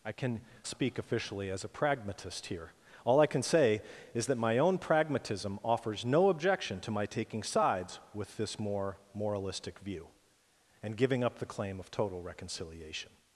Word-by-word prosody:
I 110 Hz, -, -5 dB
can 115 Hz, -1 st, -3 dB, 0.3 s
speak -, -, -2 dB
officially 100 Hz, -1 st, -3 dB
as 95 Hz, +2 st, -5 dB
a -, -, -7 dB
pragmatist 115 Hz, -8 st, -2 dB
here; -, -, -8 dB, 0.3 s
all 125 Hz, +6 st, +7 dB
I 150 Hz, -, +9 dB
can 145 Hz, -3 st, 0 dB
say 110 Hz, -11 st, +5 dB, 0.3 s
is 115 Hz, 0 st, 0 dB
that 140 Hz, -2 st, +2 dB
my 115 Hz, +1 st, +3 dB
own 180 Hz, +4 st, +5 dB
pragmatism 115 Hz, -, +1 dB
offers 115 Hz, -1 st, 0 dB
no 160 Hz, +10 st, +7 dB
objection 185 Hz, -, +2 dB
to 110 Hz, -, -5 dB
my 105 Hz, -1 st, 0 dB
taking 110 Hz, 0 st, -4 dB
sides -, -, +2 dB, 0.2 s
with -, -, -8 dB
this -, -, -3 dB
more 100 Hz, -2 st, -3 dB
moralistic 100 Hz, -2 st, -4 dB
view, -, -, -9 dB, 0.7 s
and 105 Hz, +1 st, -6 dB
giving 130 Hz, -1 st, +3 dB
up 115 Hz, 0 st, 0 dB
the 125 Hz, -, -6 dB
claim 95 Hz, -2 st, -6 dB
of 85 Hz, -, -15 dB
total 90 Hz, -4 st, -2 dB
reconciliation. 85 Hz, -3 st, -9 dB
110 Hz, 165 wpm, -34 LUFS, 100-130 Hz, 0.7 s, I